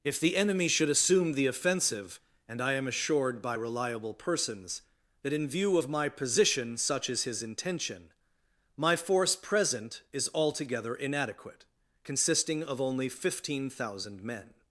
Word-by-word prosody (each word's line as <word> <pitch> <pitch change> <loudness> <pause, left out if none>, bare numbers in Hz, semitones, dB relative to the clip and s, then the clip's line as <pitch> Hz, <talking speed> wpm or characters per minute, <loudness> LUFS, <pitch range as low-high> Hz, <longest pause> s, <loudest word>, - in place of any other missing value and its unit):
If 140 -1 -1
the 165 +3 +3
enemy 195 -3 +3
should 155 -1 +4
assume 170 +3 +5
the 140 -1 +2
offensive, 130 - 0 0.3
and 115 +2 -10
I 125 +2 +1
am 135 0 -1
assured 130 0 0
by 120 -2 -3
reliable 115 -1 -4
persons 110 - -3 0.4
that 140 +1 -2
in 150 0 -1
view 180 +5 +1
of 165 -3 +2
my 150 0 0
position 135 - +2
such 135 +3 0
is 125 -3 +1
his 115 -4 -4
intention, 110 - -5 0.7
my 165 +4 +4
force 185 +2 +3
present 165 - -1
is 135 - 0
altogether 145 -7 -1
inadequate, 140 +2 -5 0.4
consisting 160 +3 +2
of 135 -4 -6
only 130 -1 -1
fifteen 135 -1 -3
thousand 105 -6 -8
men. 115 -3 -10
135 Hz, 145 wpm, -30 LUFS, 120-160 Hz, 0.7 s, assume